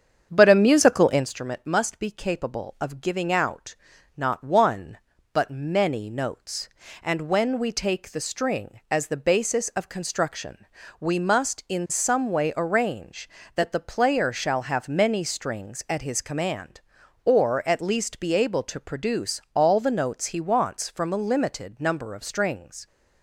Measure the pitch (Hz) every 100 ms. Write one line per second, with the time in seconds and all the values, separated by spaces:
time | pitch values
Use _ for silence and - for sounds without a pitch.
0 | _ _ _ 175 202 196 214 302 269 -
1 | 170 143 131 - 127 123 - 180 226 -
2 | 214 - 196 170 - 120 92 _ 143 135
3 | 180 180 175 180 139 - - - _ -
4 | _ - 131 120 131 196 208 101 82 -
5 | _ _ _ 156 - 135 147 190 190 123
6 | 104 120 127 - - - - _ - -
7 | 160 165 156 190 240 254 233 - 196 185
8 | - 160 - - 262 156 101 - _ 156
9 | 147 147 151 190 233 247 - - - 185
10 | 175 - 160 - - - _ - - -
11 | 160 175 180 220 269 - _ 185 175 -
12 | - 254 247 170 156 151 170 214 233 113
13 | - - - - - - 170 170 - -
14 | 247 277 143 117 151 131 123 135 - 151
15 | 220 214 160 - 139 110 98 - - 160
16 | 135 120 - 147 180 117 90 - _ _
17 | - _ - 247 123 127 - 170 175 226
18 | - - 175 170 247 170 - - - 139
19 | 214 220 98 - _ 143 156 208 254 220
20 | 131 - - 170 165 240 143 - - -
21 | 170 196 208 262 226 - 95 110 160 165
22 | 113 101 - - 202 104 82 - - _
23 | _ _